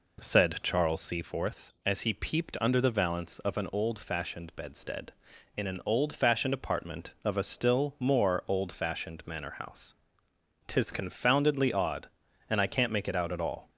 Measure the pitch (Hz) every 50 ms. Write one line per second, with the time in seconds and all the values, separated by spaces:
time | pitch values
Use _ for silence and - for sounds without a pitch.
0 | _ _ _ - - - - 107 90 82 - - - - - 87 85 80 80 82
1 | - - 90 85 82 - - 82 87 104 - - - - - _ _ 98 98 -
2 | - 113 107 - - - - 156 170 - - - 110 120 127 127 123 131 110 107
3 | 92 87 85 87 85 - - - - 101 - 110 98 87 - 104 107 117 113 -
4 | - - 92 87 87 - - 85 85 82 _ - 78 73 - - - - - -
5 | - - - _ _ - - - - _ _ - 101 95 92 90 - 104 110 123
6 | 147 151 143 - 135 120 120 - - - 143 - - - - - - 85 80 -
7 | - - - _ _ 110 95 101 95 - - - - 123 123 131 147 143 - _
8 | 127 131 139 123 104 95 90 90 - - 98 95 98 87 - - 87 82 80 -
9 | - - 82 78 - - 82 78 71 69 - - - - - - - - - _
10 | _ _ _ _ _ _ _ _ _ _ _ _ _ - - 135 117 - - -
11 | 98 90 - - - 123 131 143 143 147 143 135 135 131 - 98 90 80 76 71
12 | - - _ _ _ _ _ _ _ _ 110 104 98 98 - - 123 117 110 104
13 | - - 90 90 85 82 87 82 85 76 - - - _ _